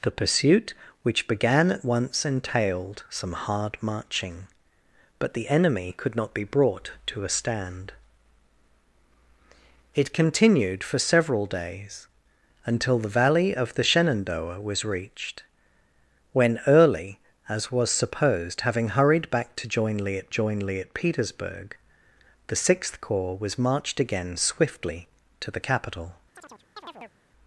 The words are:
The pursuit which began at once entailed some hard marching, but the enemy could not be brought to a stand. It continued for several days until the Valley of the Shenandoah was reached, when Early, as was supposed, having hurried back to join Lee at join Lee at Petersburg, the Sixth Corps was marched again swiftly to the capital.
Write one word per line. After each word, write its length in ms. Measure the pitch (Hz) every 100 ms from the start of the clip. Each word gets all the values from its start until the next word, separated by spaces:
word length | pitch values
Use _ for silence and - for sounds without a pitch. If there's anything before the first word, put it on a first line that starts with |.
The 80 | 110
pursuit 600 | - 101 - 135 202 - - - _
which 240 | 123 - -
began 440 | 107 117 139 175
at 140 | 190
once 400 | 127 120 123 -
entailed 760 | 151 131 - 120 101 90 92 104 -
some 240 | - 92
hard 440 | 82 - 104 107 -
marching, 640 | 107 107 - - 95 85 95 _ _ _ _ _ _ _
but 160 | -
the 140 | 117 107
enemy 440 | 147 180 104 90
could 220 | - 127 113
not 160 | 107
be 120 | -
brought 480 | 104 143 131 92 - - -
to 180 | 110
a 40 | 98
stand. 640 | - - 110 92 92 98 - _ _ _ _ _ _ _ _ _ _ _ _ _ _ _ - _ _ _
It 200 | - 135
continued 680 | - 160 - 226 180 95 95
for 160 | - 135
several 460 | - 170 160 113
days 600 | 101 90 85 90 101 - - _ _ _ _ _
until 340 | - 120 - 123
the 100 | 107
Valley 460 | 120 131 160 190
of 200 | 160 120
the 100 | -
Shenandoah 760 | 120 170 170 110 95 82 82 90
was 240 | 104 98
reached, 580 | 107 92 98 - - - - _ _ _ _ _ _ _ _
when 280 | 131 120 117 -
Early, 520 | 147 165 87 95 101 _ _ -
as 240 | 107 -
was 180 | 123 117
supposed, 720 | - 120 - 147 92 85 -
having 260 | 127 113 113
hurried 400 | 110 143 165 156
back 280 | 120 117 -
to 120 | 113
join 300 | 117 110 107
Lee 180 | 98 95
at 160 | -
join 300 | - 107 104
Lee 180 | 95 95
at 160 | -
Petersburg, 840 | - 170 151 107 - 90 90 95 - _ _ _ _ _ _ -
the 80 | -
Sixth 440 | - 180 - -
Corps 380 | - 101 92 92
was 200 | 104 -
marched 400 | 123 139 - -
again 380 | 127 95 90 87
swiftly 720 | - - 156 - 85 85 - _ _ _
to 100 | -
the 100 | 110
capital. 600 | - 127 - 90 82 - _ - 311 214 _ - 349 285 233 _ _ _